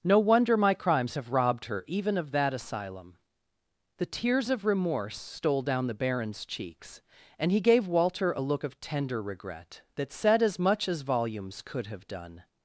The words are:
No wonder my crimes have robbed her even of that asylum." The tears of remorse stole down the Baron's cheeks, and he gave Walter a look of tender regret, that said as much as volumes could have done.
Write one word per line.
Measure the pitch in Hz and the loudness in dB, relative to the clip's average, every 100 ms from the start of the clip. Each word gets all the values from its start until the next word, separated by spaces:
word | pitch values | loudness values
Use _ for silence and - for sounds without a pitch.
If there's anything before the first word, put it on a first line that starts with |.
No | 175 208 | 6 4
wonder | 208 233 233 220 | 6 4 6 4
my | 202 | 4
crimes | 190 185 147 123 | 2 2 2 2
have | 147 117 | -4 0
robbed | 131 123 123 - | 2 4 2 -4
her | 101 - | -6 -4
even | 190 196 196 | -2 0 -2
of | 151 | -2
that | 143 139 | 0 0
asylum." | 127 - 113 101 92 90 87 _ _ _ _ _ _ _ _ | -2 -6 -8 -8 -10 -14 -20 _ _ _ _ _ _ _ _
The | 175 | -8
tears | - 240 262 233 | -4 0 0 0
of | 247 | 0
remorse | 202 196 180 131 104 - | 0 2 0 -2 -4 -10
stole | - - 160 139 | -14 -2 0 2
down | 131 131 127 | 0 0 -2
the | |
Baron's | 104 131 127 110 104 - | -2 -2 -2 -4 -8 -10
cheeks, | - 90 - - - _ _ - - | -8 -8 -10 -20 -20 _ _ -20 -4
and | 165 | 0
he | 202 | 4
gave | 190 240 190 | 6 4 4
Walter | 170 175 - 180 | 2 2 0 -2
a | - | 0
look | 135 143 | -2 -2
of | 143 - | -4 -8
tender | - 147 139 120 | -6 -4 -2 -4
regret, | 101 95 98 80 - - _ - | -4 -8 -10 -12 -14 -20 _ -6
that | 139 | -6
said | - 214 220 | 0 4 4
as | 220 180 | 2 2
much | 180 214 - | 0 0 -2
as | 165 | -4
volumes | 135 123 117 107 95 - | -2 0 0 -4 -10 -12
could | - 135 104 | -8 -8 -8
have | 101 - | -12 -10
done. | 92 87 85 - _ | -12 -12 -16 -20 _